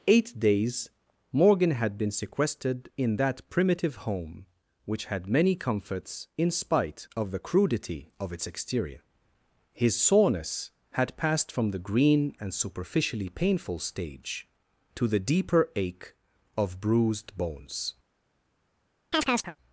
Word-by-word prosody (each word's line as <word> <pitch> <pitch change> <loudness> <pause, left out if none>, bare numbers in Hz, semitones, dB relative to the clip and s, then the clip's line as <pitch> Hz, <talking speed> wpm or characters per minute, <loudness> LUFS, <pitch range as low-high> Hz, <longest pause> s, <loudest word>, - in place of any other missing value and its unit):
Eight 230 +2 +5
days 110 +2 +2 0.4
Morgan 180 +3 +6
had 115 -7 -1
been 105 0 -1
sequestered 130 +3 -2
in 115 -6 +1
that 135 -1 -1
primitive 175 -5 +2
home, 95 -2 -7 0.4
which 110 +1 -4
had 95 -3 -5
many 165 - +4
comforts 105 - -5
in 170 +2 +3
spite 170 0 -1
of 110 -3 -2
the 95 - -4
crudity 115 - 0
of 95 -3 -6
its 85 - -4
exterior. - - -4 0.7
His 120 -1 +2
soreness 115 - +4 0.2
had 130 -1 0
passed 155 -1 +1
from 115 -4 0
the 95 -1 -4
green 145 +10 +3
and 100 -2 -7
superficially 100 - -2
painful 175 - -1
stage 75 -6 -6 0.5
to 120 - +1
the 105 -2 +2
deeper 165 - +3
ache 90 -3 -5 0.4
of 95 -3 -2
bruised 110 -2 +1
bones. 75 -6 -4
110 Hz, 120 wpm, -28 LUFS, 95-150 Hz, 0.7 s, Morgan